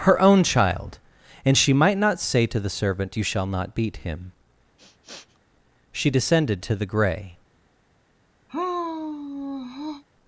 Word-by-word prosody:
Her 190 -1 +6
own 195 0 +8
child! - - +1 0.5
And 135 0 +5
she 135 - +6
might 185 +9 +4
not 210 -4 +2
say 120 -3 +2
to 115 - -3
the 100 -2 -5
servant, 95 +1 -3
you 105 - -1
shall 95 -4 -2
not 95 -1 -6
beat 110 -2 -3
him. 90 +1 -10 1.6
She 145 - 0
descended 130 - +1
to 110 - -2
the 105 0 -5
gray 100 -3 -2
110 Hz, 125 wpm, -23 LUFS, 95-150 Hz, 1.6 s, own